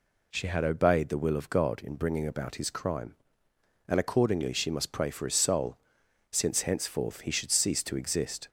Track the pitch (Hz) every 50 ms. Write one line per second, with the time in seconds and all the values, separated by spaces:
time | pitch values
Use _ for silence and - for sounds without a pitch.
0 | _ _ _ _ _ _ - - - 90 87 85 80 80 80 78 85 87 87 80
1 | 76 71 - 73 76 80 76 73 71 - - 92 80 67 57 - - 62 73 71
2 | 82 82 80 78 76 76 - 71 69 64 - - 73 - - - - 92 82 65
3 | 58 58 - _ _ _ _ _ _ _ _ _ _ _ _ _ _ - 92 90
4 | 90 - - 127 120 110 101 87 71 64 62 - - - 80 71 - - - -
5 | 80 73 - - 76 64 - - - - 95 78 65 60 62 _ _ _ _ _
6 | _ _ _ _ _ _ - - - 85 - - - 82 95 101 - - - 73
7 | 62 57 - - - 78 76 - - 73 - - - 104 76 - - - - 65
8 | 65 - - 85 69 - - - - -